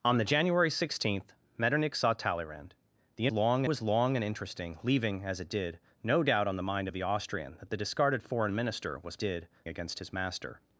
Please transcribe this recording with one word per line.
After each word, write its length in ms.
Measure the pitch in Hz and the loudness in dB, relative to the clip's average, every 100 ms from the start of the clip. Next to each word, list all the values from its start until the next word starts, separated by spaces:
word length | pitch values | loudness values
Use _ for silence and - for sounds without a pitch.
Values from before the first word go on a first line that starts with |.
On 140 | 120 123 | 4 4
the 80 | |
January 460 | 110 147 180 175 165 | 4 4 4 4 2
sixteenth, 640 | - 160 - 110 98 - - _ - | 2 -2 -2 0 -2 -4 -20 _ -2
Metternich 340 | 117 147 151 | 2 2 0
saw 200 | - 117 | 2 2
Talleyrand. 600 | 113 104 87 78 76 - _ _ _ _ - | 2 0 -2 -4 -10 -14 _ _ _ _ -2
The 100 | 120 | 0
long 340 | 110 110 127 | 4 4 4
was 160 | 135 147 | 2 0
long 340 | 110 110 127 | 2 4 4
and 80 | 131 | 2
interesting, 560 | 107 107 95 - 87 80 | 0 -4 -6 -6 -8 -4
leaving, 440 | 139 139 110 98 | 0 2 2 -2
as 160 | 98 90 | -4 -6
it 80 | 87 | -4
did, 320 | 107 87 82 _ _ | -2 -4 -6 _ _
no 220 | 110 151 | 0 2
doubt 240 | 139 110 101 | 4 2 2
on 80 | |
the 80 | 95 | 0
mind 240 | 95 98 | -2 -2
of 80 | 95 | -2
the 80 | 92 | -4
Austrian 560 | 92 104 - 95 69 - | -2 -2 -2 -6 -6 -12
that 120 | - | -8
the 60 | 104 | -6
discarded 440 | 104 - 143 131 | -4 0 0 0
Foreign 320 | - 117 107 | -2 -2 0
Minister 460 | 101 120 - 85 69 | 0 -2 -4 -6 -8
was 180 | 85 - | -10 -6
did 320 | 107 87 82 _ 82 | -4 -4 -8 _ -10
against 300 | 80 85 - | -8 -8 -8
his 160 | 87 | -8
master. 480 | 95 92 - - - _ | -4 -4 -6 -10 -14 _